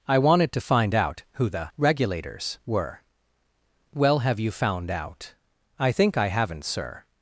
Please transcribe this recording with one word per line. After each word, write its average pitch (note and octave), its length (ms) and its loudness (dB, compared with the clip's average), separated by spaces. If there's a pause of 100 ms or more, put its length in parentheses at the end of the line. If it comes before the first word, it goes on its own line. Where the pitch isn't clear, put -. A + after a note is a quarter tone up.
I C3+ 100 4
wanted D#3 360 4
to A2 80 -2
find A2+ 340 2
out F2+ 280 0 (100)
who A#2 160 0
the E2 280 -6
Regulators A2+ 880 -2
were." F#2+ 360 -4 (920)
"Well, C#3+ 260 4
have A#2+ 200 0
you A2 120 0
found F2+ 380 -2
out?" D#2+ 460 -8 (420)
"I C3 140 0
think G3 280 2
I G#2 100 2
haven't, F2+ 380 -2
sir." - 380 -8 (180)